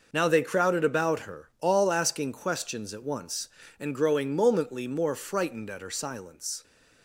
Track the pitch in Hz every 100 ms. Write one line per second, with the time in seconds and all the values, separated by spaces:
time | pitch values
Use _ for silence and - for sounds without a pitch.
0 | _ 151 170 156 - 180 180 175 156 156
1 | 165 156 - 78 - _ 170 196 196 170
2 | 160 - 139 123 185 165 - 120 101 104
3 | 135 131 85 - - - - - 143 127
4 | 156 147 139 151 233 208 147 127 123 143
5 | 160 131 - 196 170 117 104 98 92 -
6 | 143 120 90 82 - - _ _ _ _